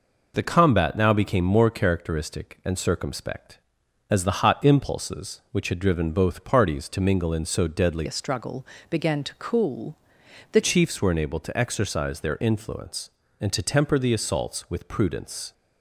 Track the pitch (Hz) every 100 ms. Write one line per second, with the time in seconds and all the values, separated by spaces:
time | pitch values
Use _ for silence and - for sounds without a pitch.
0 | _ _ _ - - 175 165 101 78 101
1 | 110 104 98 98 90 104 117 - 95 82
2 | - 78 73 - - - - 92 - 85
3 | 71 - - - _ - _ _ _ _
4 | _ 104 90 - 113 - 143 143 - 80
5 | - - 98 - _ 101 - 90 95 85
6 | 82 78 92 - - 131 95 71 - -
7 | 95 95 82 82 78 - 85 80 87 80
8 | 76 - - 127 - 131 - - - 165
9 | 160 147 135 - - 233 185 113 113 -
10 | _ _ _ - - 220 - 180 170 -
11 | 98 82 76 82 - - 120 - 98 90
12 | 71 78 80 - 113 107 - - - -
13 | - _ _ _ 101 - - 147 151 143
14 | 123 110 - 71 58 - - 87 - -
15 | 92 60 50 - - _ _ _